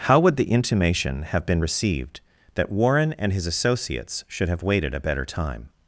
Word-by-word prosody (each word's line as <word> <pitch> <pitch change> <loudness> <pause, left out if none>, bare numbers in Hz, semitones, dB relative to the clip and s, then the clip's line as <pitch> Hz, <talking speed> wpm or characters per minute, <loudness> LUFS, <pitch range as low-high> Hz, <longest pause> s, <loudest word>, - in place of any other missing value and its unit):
How 130 +4 +8
would 185 -1 +6
the 125 - 0
intimation 90 - +2
have 80 +1 -3
been 85 -3 +1
received 80 - -2 0.3
that - - -1
Warren 135 +9 +3
and 105 -2 -1
his 95 -3 -2
associates 120 +8 -1
should 95 - -2
have 90 0 -3
waited 100 0 0
a - - -5
better 70 -4 -2
time? 70 -5 -7
95 Hz, 185 wpm, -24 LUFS, 80-120 Hz, 0.3 s, How